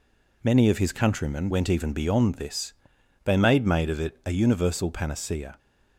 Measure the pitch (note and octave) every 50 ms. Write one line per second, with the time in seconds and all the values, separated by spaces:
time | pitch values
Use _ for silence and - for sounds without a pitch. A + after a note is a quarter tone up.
0 | _ _ _ _ _ _ _ _ - A#2 A#2+ B2+ A#2 G#2+ G2 - G2 E2+ - -
1 | A#2 A2 G#2 - F2+ D2+ C#2+ D2 F2+ G2 F#2+ F#2 F2 G2 F#2 D#2+ D#2+ D#2 D2 D2+
2 | D2+ E2+ G2 A#2+ A#2+ G2+ D#2+ - C#2+ C#2+ - - - - _ _ _ _ _ _
3 | _ _ _ _ _ G2+ F#2+ F#2+ G2+ A2+ C3+ C#3 A2+ G2 E2+ E2 D#2+ D#2 D#2+ D2+
4 | D#2+ D#2+ - _ _ F2+ F2 F#2+ A2 A#2+ A2+ E2+ F2+ F2+ E2+ - F#2 E2+ - -
5 | F2+ D2+ D2 - - - F2 D2+ C2+ C2+ - _ _ _ _ _ _ _ _